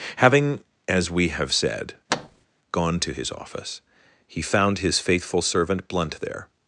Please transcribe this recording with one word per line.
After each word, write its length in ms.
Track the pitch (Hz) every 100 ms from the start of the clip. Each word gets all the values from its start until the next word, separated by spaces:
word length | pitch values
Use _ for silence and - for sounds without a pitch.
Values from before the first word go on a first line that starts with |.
| - -
Having, 440 | 127 143 143 139 _ _ -
as 240 | 92 85
we 180 | 87 85
have 240 | 73 69
said, 420 | - 69 55 - - _ - - _ _ _ _
gone 280 | 87 85 85
to 120 | -
his 200 | 69 64
office, 500 | - - - - - _ _ _ _ _
he 140 | -
found 380 | - 104 101 98
his 200 | 95 -
faithful 420 | - 90 - 90
servant 460 | - 95 82 95 -
Blunt 320 | 92 82 -
there. 280 | - - - _